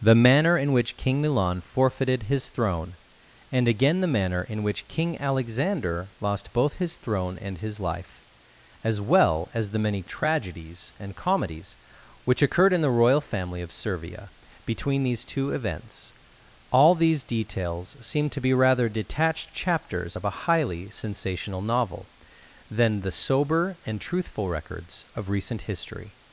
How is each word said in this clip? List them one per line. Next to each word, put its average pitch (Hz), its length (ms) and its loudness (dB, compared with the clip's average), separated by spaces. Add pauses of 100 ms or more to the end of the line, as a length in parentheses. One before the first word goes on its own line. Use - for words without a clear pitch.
The 113 120 10
manner 143 420 6
in 143 140 2
which 123 260 2
King 131 240 0
Milan 98 400 2
forfeited 127 600 0
his 131 260 -2
throne, 90 480 0 (540)
and 127 160 2
again 135 340 2
the 185 60 2
manner 95 340 2
in 107 220 -4
which 104 240 -2
King 170 340 -2
Alexander 123 880 -2 (100)
lost 101 340 -4
both 135 240 0
his 175 200 -4
throne 92 420 -2
and 95 200 -6
his 104 200 -6
life, 85 440 -6 (600)
as 110 160 0
well 101 540 2
as 110 160 -2
the 104 100 -2
many 104 220 0
tragedies 90 1000 -6
and 98 160 -8
comedies 95 600 -4 (480)
which 127 160 2
occurred 185 320 4
in 175 80 0
the 151 80 2
royal 123 320 4
family 90 400 -4
of 87 100 -6
Servia 90 600 -6 (340)
between 139 380 0
these 123 200 0
two 135 280 -4
events, 113 600 -6 (580)
all 147 240 6
these 160 280 2
details 90 760 -4
seem 147 320 0
to 127 100 -6
be 127 140 2
rather 127 340 4
detached 147 640 -2
chapters 95 640 -4
of 90 80 -6
a 101 220 -4
highly 101 440 0
sensational 98 720 -4
novel 107 460 -2 (640)
than 107 300 2
the 92 100 -2
sober 160 720 0
and 107 160 -4
truthful 170 480 -4
records 85 580 -6 (100)
of 101 120 -4
recent 101 340 -2
history. - 520 -8 (180)